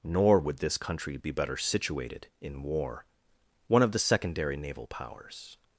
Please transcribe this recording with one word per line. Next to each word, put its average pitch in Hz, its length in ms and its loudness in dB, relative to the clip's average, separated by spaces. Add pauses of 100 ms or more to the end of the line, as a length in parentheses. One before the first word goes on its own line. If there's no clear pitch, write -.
Nor 95 360 6
would 73 180 -2
this 76 200 -2
country 78 400 -8
be 73 160 -6
better 67 260 -4
situated - 720 -4 (120)
in 69 240 -10
war 71 420 -4 (640)
one 120 140 8
of 110 80 2
the 110 80 -2
secondary 78 580 0
naval 69 300 -10
powers. - 680 -14 (240)